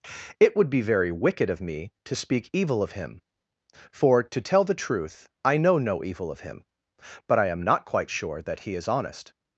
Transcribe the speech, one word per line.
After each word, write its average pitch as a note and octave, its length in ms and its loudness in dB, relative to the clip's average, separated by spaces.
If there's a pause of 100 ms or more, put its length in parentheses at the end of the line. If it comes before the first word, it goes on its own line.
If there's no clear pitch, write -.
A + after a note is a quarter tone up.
(380)
'It A3+ 160 6
would G#3 120 4
be C3 140 2
very G2+ 300 2
wicked A2 360 0
of F2+ 140 -4
me E2+ 300 -8 (140)
to C3+ 100 -6
speak - 360 -4
evil D3+ 300 0
of F#2 120 -4
him, C#2 280 -12 (720)
for B2 320 4
to - 180 -6
tell F#3+ 220 2
the F#3+ 100 0
truth - 560 -6 (140)
I C#3+ 140 2
know F3 200 4
no G#2+ 280 -2
evil F2+ 260 -8
of C#2+ 80 -12
him; C2 240 -14 (640)
but A#2 100 4
I G#2 100 4
am F2 160 -4
not A2 200 2
quite F#2 260 -2
sure D#2 320 -6
that E2 200 -8
he G2+ 140 -6
is F2 120 -6
honest. A2+ 460 -6 (240)